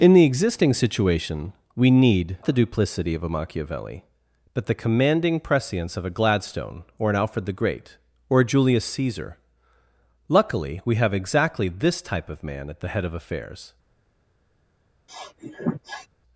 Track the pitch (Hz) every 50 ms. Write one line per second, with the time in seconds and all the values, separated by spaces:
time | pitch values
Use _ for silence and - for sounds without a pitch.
0 | - 180 185 180 165 143 127 131 190 240 - - 180 143 123 - - 107 - -
1 | 101 92 85 80 - - 80 76 76 98 - _ _ _ _ 120 127 127 127 131
2 | 131 123 101 92 85 85 95 - - - 139 123 117 - - - 104 - - -
3 | 85 85 82 80 85 82 82 76 80 - - 82 76 71 80 58 53 53 60 85
4 | _ _ _ _ _ _ _ _ _ _ _ 123 107 - 113 - - 117 113 120
5 | 135 143 156 165 165 170 165 160 - - 151 135 - - 101 90 85 85 - 95
6 | 87 92 87 - 110 110 107 101 - - - - 62 50 - 85 - _ _ _
7 | 110 107 101 101 104 110 - 117 92 101 95 - 113 98 69 - - - - _
8 | _ _ _ _ _ _ 131 131 127 120 127 139 131 131 123 110 - - - -
9 | 135 127 107 95 62 - - _ _ _ _ _ _ _ _ _ _ _ _ _
10 | _ _ _ _ _ - 147 190 214 - - 98 76 69 78 90 - 120 113 107
11 | 123 104 98 98 92 - - 147 151 160 - - 104 90 87 98 139 170 175 -
12 | - - 98 85 - - 78 - - 73 71 69 69 73 73 _ - 90 - 95
13 | 90 87 82 85 - - 87 73 55 50 - - - - _ _ _ _ _ _
14 | _ _ _ _ _ _ _ _ _ _ _ _ _ _ _ _ _ _ _ _
15 | _ _ - - - - _ _ - - 302 - - - - - _ 807 807 762
16 | - _ _ _ _ _ _